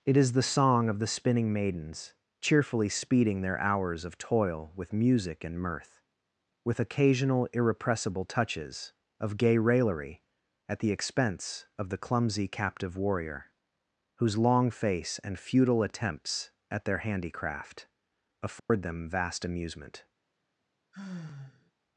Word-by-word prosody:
It 135 0 +4
is 135 -3 +7
the 130 +2 +4
song 125 -3 +4
of 105 - -1
the 115 - -1
spinning 115 -1 +1
maidens, 90 -7 -4 0.2
cheerfully 125 -8 +3
speeding 105 -2 +2
their 95 -1 -1
hours 95 -5 0
of 90 -2 -10
toil 85 -9 -1
with 90 -2 -9
music 110 -6 +2
and 85 +2 -7
mirth, 85 -5 -7 0.6
with 120 0 -1
occasional 135 0 +3
irrepressible 110 -4 0
touches 75 -6 -4 0.3
of 105 -1 -4
gay 115 +1 +5
raillery 110 - +2 0.4
at - - -5
the 110 - +1
expense 100 - -2
of 105 -3 -6
the 95 - -5
clumsy 115 -5 0
captive 95 -3 -5
warrior, 85 -7 -3 0.6
whose 110 -2 +1
long 125 +1 +5
face 95 -7 -2
and 100 -4 -7
futile 125 +2 +4
attempts 100 - -4 0.2
at - - -5
their - - 0
handicraft 95 -7 -6 0.6
afford 115 -4 -1
them 85 -2 -7
vast 90 0 -3
amusement. 85 -5 -8
105 Hz, 125 wpm, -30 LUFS, 90-120 Hz, 0.6 s, is